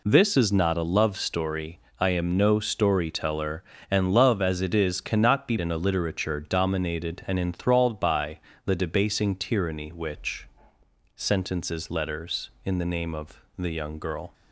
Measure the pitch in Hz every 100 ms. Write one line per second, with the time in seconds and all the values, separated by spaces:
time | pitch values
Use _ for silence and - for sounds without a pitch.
0 | 104 139 202 139 107 98 85 82 82 98
1 | 110 95 - 85 80 78 80 82 _ _
2 | 95 90 85 90 104 107 - - 101 95
3 | 82 - 78 78 76 80 - - - 98
4 | 92 104 131 104 92 90 92 104 95 87
5 | - 110 113 139 - 113 85 82 95 95
6 | 82 - - 76 76 92 92 95 90 85
7 | 85 82 - 92 90 90 - 123 123 107
8 | 87 78 76 78 - - - 90 87 95
9 | 104 - 101 95 - 107 85 78 76 82
10 | 80 73 - - - _ - _ _ _
11 | _ - - 98 90 90 - 82 - 85
12 | 76 78 85 - - _ 98 92 87 87
13 | 85 78 78 - _ - 90 80 76 78
14 | 80 78 87 _ _